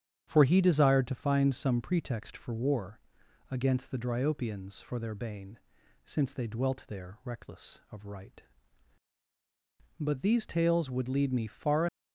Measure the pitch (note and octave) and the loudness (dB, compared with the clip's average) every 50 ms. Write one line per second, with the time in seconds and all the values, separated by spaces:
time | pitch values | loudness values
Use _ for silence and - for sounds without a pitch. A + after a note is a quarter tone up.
0 | _ _ _ _ _ _ - D3+ C#3 B2+ E3+ F#3+ F3 F3+ D#3 C#3+ D3 C3+ C#3 C3+ | _ _ _ _ _ _ 6 6 6 8 6 4 4 4 4 6 6 6 6 4
1 | B2+ - B2+ - - C#3+ C#3 C#3 C#3 C#3 B2+ - - C3+ B2 A#2+ - - F3+ F3 | 2 0 -6 -4 -2 0 2 4 4 2 2 2 0 0 0 0 0 0 -2 -2
2 | - - B2 G#2+ - - - - - - A#2 A2+ A#2+ C#3+ C#3+ A#2 F#2+ F2+ G#2+ - | 0 -2 -6 -6 -4 -6 -8 -8 -6 -6 -4 -2 0 0 0 0 -2 -6 -12 -18
3 | _ _ _ _ - _ _ _ _ _ C3+ B2+ B2 C3+ C3 C3 - - - B2 | _ _ _ _ -20 _ _ _ _ _ -4 0 2 2 2 2 0 -4 -8 -4
4 | A2+ B2 A#2+ A#2+ C3 D3+ D3+ - B2+ A2+ G#2 G2 F#2+ G2 - - - - B2+ A#2+ | -2 -2 0 0 0 0 0 -2 -4 -4 -4 -6 -8 -12 -14 -16 -10 -8 -6 -6
5 | A2 A2+ G#2+ G2+ A#2+ A2 G#2+ G2+ G2 F#2+ A2 - _ _ _ _ _ _ _ _ | -4 -6 -6 -6 -6 -6 -6 -8 -12 -14 -16 -18 _ _ _ _ _ _ _ _
6 | _ - - D#3 C#3 - - - A#2+ A2 G#2+ A2+ C3 C3 C3 - - - G#2+ F#2+ | _ -4 0 0 0 0 -2 -6 -6 -4 -2 -2 -2 -2 -2 -4 -8 -10 -10 -8
7 | F#2 F2+ G#2 - _ B2 A#2+ - - - F#2+ - - - - - _ _ - G2+ | -8 -10 -14 -10 _ -8 -8 -8 -10 -16 -16 -14 -14 -16 -16 -18 _ _ -16 -12
8 | G#2 G2+ G2+ F#2+ G2 A2 _ - - _ _ _ _ _ _ _ _ _ _ _ | -10 -10 -10 -10 -12 -16 _ -20 -20 _ _ _ _ _ _ _ _ _ _ _
9 | _ _ _ _ _ _ _ _ _ _ _ _ _ _ _ _ - _ _ - | _ _ _ _ _ _ _ _ _ _ _ _ _ _ _ _ -20 _ _ -6
10 | D3+ C#3+ D3 C3 - G#3 A#3 A#3 - - - E3 E3 E3+ E3+ E3+ D#3 C3 B2+ B2+ | -2 -2 -2 0 2 2 2 2 0 -2 0 2 2 4 4 2 0 0 -2 -2
11 | B2 A#2+ C3 C#3 C#3+ C3+ B2+ A#2+ A2+ G#2+ - - - D3 D3 D#3 E3 E3+ _ _ | -2 0 0 0 0 2 0 -2 -2 -4 -8 -4 0 0 2 2 0 -2 _ _
12 | _ _ | _ _